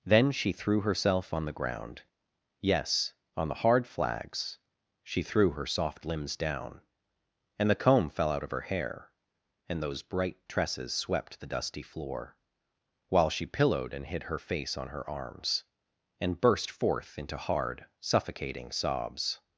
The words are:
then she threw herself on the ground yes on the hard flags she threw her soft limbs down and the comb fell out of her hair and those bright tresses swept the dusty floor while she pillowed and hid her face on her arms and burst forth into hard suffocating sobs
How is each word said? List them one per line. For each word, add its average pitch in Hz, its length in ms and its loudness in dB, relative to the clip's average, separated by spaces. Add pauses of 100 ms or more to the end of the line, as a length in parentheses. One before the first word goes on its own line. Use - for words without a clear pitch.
then 113 260 8
she 110 200 0
threw 104 300 2
herself 95 520 2
on 78 120 0
the 76 80 -4
ground 60 480 -6 (580)
yes - 540 0 (240)
on 80 120 0
the 67 120 -4
hard 123 260 4
flags - 720 -4 (460)
she - 200 -2
threw 101 280 4
her 71 140 -6
soft 78 400 -4
limbs 78 300 -4
down 69 460 -4 (800)
and 104 100 4
the 101 60 6
comb 123 340 4
fell 78 220 0
out 71 120 0
of 71 80 -8
her 65 100 -4
hair - 480 -6 (600)
and 80 140 -2
those 71 180 -4
bright 92 360 -2 (100)
tresses 65 440 -2
swept - 480 -4
the 73 80 -12
dusty 67 380 -6
floor 65 540 -8 (720)
while 85 200 6
she - 180 -4
pillowed 73 460 2
and 69 120 -6
hid 80 200 -6
her 80 140 -4
face - 380 -4
on 65 120 -6
her 71 200 -8
arms - 560 -6 (560)
and 90 200 0
burst 113 300 4
forth 76 480 -2
into 76 180 -6
hard 64 480 -2 (140)
suffocating 65 720 -2
sobs - 680 -4 (180)